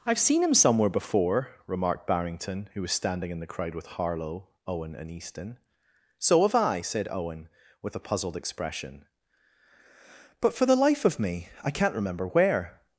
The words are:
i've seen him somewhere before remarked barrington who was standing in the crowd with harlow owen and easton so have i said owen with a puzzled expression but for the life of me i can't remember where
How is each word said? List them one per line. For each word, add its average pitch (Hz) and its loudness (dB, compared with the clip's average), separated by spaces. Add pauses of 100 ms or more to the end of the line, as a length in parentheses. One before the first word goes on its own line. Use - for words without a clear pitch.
i've 233 0
seen 330 4
him 330 2
somewhere 113 6
before 98 0 (180)
remarked 92 -2
barrington 87 -2
who 101 -6
was 90 -4
standing 90 -2
in 87 -6
the 82 -8
crowd 85 -6
with 80 -8
harlow 85 -6 (160)
owen 80 -6
and 80 -12
easton 87 -12 (580)
so 170 4
have 208 2
i 139 2
said 101 -4
owen 82 -6 (320)
with - -6
a - -8
puzzled 92 -2
expression 73 -8 (1300)
but - 4
for - 2
the 254 6
life 285 4
of 165 4
me 87 -2 (160)
i 143 2
can't 185 0
remember 92 -2
where 147 2 (160)